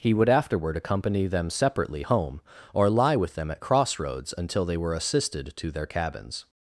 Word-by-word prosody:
He 115 -3 +3
would 110 +2 +5
afterward 85 - +2
accompany 100 +2 -1
them 85 -3 -2
separately 110 - 0
home, - - 0 0.3
or 100 0 +4
lie 125 +7 +5
with - - -2
them 80 -1 -5
at - - -9
crossroads 65 +2 0
until 90 +2 -1
they 85 -1 -2
were 85 0 -2
assisted 80 - -1
to 80 - -6
their 75 0 -5
cabins. 80 -8 -6
85 Hz, 180 wpm, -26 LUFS, 80-110 Hz, 0.3 s, would